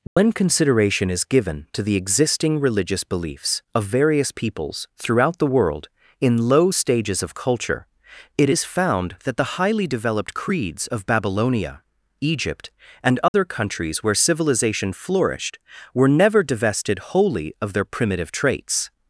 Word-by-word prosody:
When 210 +6 +3
consideration 130 - +3
is 90 +1 0
given 85 - -1
to 110 - -3
the 105 0 0
existing 150 - +2
religious 100 -9 0
beliefs 85 -7 -3
of 115 - +2
various 140 +4 +2
peoples 115 -2 -6
throughout 125 +8 +2
the - - +1
world, 135 -2 0 0.3
in 120 -2 +2
low 160 +7 +5
stages 110 - +1
of - - -7
culture, 125 -4 -3 0.5
it 145 -1 +4
is 165 - +3
found 100 - -2
that 135 -3 -4
the - - -2
highly 200 0 +1
developed 110 -6 -3
creeds - - -3
of 115 -6 -7
Babylonia, 110 0 -1 0.4
Egypt 150 -2 -3 0.3
and 125 0 +3
other 190 +2 +3
countries 90 - -4
where 105 -1 +2
civilization 120 - +2
flourished 185 - -2 0.4
were 135 +2 +5
never 205 +8 +6
divested 110 - -1
wholly 175 - -1
of 105 -1 -4
their 100 -2 -1
primitive 95 -9 -3
traits. - - -1
120 Hz, 140 wpm, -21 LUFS, 100-155 Hz, 0.5 s, never